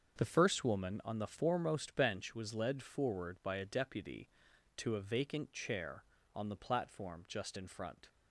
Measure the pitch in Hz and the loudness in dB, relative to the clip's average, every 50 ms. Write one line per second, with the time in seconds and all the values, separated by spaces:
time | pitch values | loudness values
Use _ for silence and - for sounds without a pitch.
0 | _ _ _ - 123 - - 160 175 196 - - - 123 104 98 92 92 101 104 | _ _ _ -2 -2 4 6 8 8 8 6 4 4 2 2 4 2 -2 -2 -4
1 | - 113 113 110 107 - - - 147 165 175 175 170 160 156 147 - - _ - | -4 -2 -2 -2 -2 -4 -2 0 2 2 4 4 2 2 0 0 -2 -2 _ 4
2 | 139 117 98 92 - - - 113 113 104 110 110 113 123 143 135 - - - - | 4 4 2 -2 -6 -8 -6 -6 -6 -2 0 0 2 2 0 -2 -6 -6 -2 2
3 | 139 127 101 92 87 85 92 - - 98 95 95 98 104 - 127 131 - - 107 | 2 2 2 0 -2 -4 -6 -4 -2 -2 -2 -2 -2 -2 0 -2 -2 0 -4 -6
4 | - - 64 52 - _ _ - - - - - _ _ _ - - 123 110 104 | -6 -6 -8 -8 -10 _ _ -20 -20 -20 -20 -20 _ _ _ -4 -2 0 0 0
5 | 98 101 - 135 143 - - 151 147 - - - - - 117 95 82 73 69 98 | 0 0 0 0 2 0 -2 -4 -4 -4 -6 -8 -2 -2 -2 -2 -2 -4 -8 -10
6 | - - - _ _ _ _ - 107 104 104 - - - 123 120 - - - - | -14 -20 -20 _ _ _ _ -4 -4 -4 -4 -6 -2 0 0 0 0 -4 -8 -10
7 | 104 90 85 85 - - - 107 95 - - 98 95 90 - - 95 82 - - | -8 -8 -8 -10 -12 -6 -6 -4 -4 -4 -8 -8 -10 -10 -8 -8 -8 -8 -8 -12
8 | - - _ _ _ _ | -20 -20 _ _ _ _